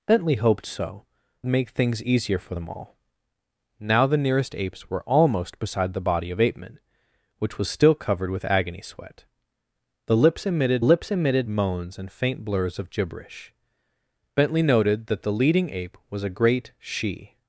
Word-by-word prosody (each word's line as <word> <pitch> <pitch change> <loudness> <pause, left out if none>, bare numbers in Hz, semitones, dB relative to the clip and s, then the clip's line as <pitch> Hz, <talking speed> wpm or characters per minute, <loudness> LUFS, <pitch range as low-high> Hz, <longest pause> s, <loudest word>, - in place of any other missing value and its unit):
Bentley 170 -9 +4
hoped 110 -4 +2
so, - - -8 0.4
make 130 -2 0
things 120 -2 -1
easier 120 -5 +1
for 90 - -10
them 85 -1 -8
all. - - -13 0.8
Now 110 +5 +4
the 150 +2 +2
nearest 135 -2 0
apes 95 -2 -7
were - - -4
almost 130 - +2
beside 95 -4 -3
the 95 - -3
body 85 -2 -1
of 90 - -6
Apeman, 115 +1 -1 0.6
which - - -5
was - - -2
still 155 +1 +6
covered 95 - -3
with 95 0 -5
agony 95 -3 0
sweat. - - -16 0.8
The 115 - +3
lips 160 - +4
emitted 130 -10 +1
lips 165 - +4
emitted 135 - +1
moans 95 -3 -3
and 95 0 -11
faint 125 -3 -3
blurs 95 -4 -2
of 95 -2 -7
gibberish. 95 -6 -7 0.8
Bentley 150 +3 +3
noted 110 -6 +3
that 110 -3 -3
the 105 - -1
leading 160 - +2
ape 90 -1 -8
was 100 0 -6
a 100 - -3
great 115 +6 +1
she. - - -6
110 Hz, 165 wpm, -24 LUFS, 95-130 Hz, 0.8 s, still